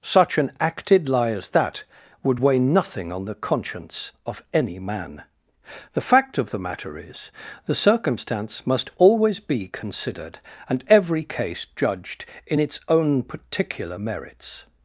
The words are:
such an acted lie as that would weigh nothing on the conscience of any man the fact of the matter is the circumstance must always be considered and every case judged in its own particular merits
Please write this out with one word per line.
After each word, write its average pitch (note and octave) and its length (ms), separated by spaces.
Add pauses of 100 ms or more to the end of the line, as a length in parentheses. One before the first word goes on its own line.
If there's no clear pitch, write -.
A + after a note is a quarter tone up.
such - 360
an C#3+ 220
acted E3 480
lie B2 240
as G2 180
that - 340 (400)
would B2+ 160
weigh C3 220
nothing B2+ 520
on F#2+ 140
the G#2+ 80
conscience - 760 (140)
of A2 160 (100)
any G2 280
man F2+ 440 (720)
the - 80
fact C4 360
of A#2 120
the A2 80
matter F2 400
is - 320 (360)
the C#3+ 100
circumstance B2 920
must B2+ 320
always G#3+ 420
be G#2 280
considered - 720 (280)
and C3 200
every E3+ 360
case F2+ 420 (100)
judged G2 500 (200)
in D3+ 140
its D3+ 300
own D3+ 340
particular - 760
merits - 680 (200)